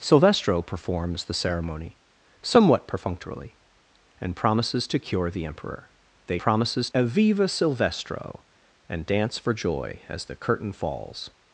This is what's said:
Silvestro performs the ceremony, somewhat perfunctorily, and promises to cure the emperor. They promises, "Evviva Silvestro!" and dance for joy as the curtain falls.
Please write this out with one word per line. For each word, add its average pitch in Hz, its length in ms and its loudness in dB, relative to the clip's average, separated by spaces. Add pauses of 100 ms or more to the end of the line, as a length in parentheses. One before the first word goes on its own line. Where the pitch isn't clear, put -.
Silvestro 147 600 6
performs 87 600 -4
the - 80 -6
ceremony, 82 600 -4 (460)
somewhat 190 460 6
perfunctorily, - 680 -8 (640)
and 87 160 -4
promises 117 520 0
to - 100 -2
cure 92 320 -2
the 87 160 -6
emperor. - 460 -12 (340)
They 90 140 -4
promises, 113 560 0
"Evviva 190 560 2
Silvestro!" - 960 -4 (440)
and 82 200 -6
dance 104 320 0
for 123 120 -2
joy 71 560 -4
as - 180 -10
the 65 100 -12
curtain 107 360 -4
falls. 65 600 -8 (220)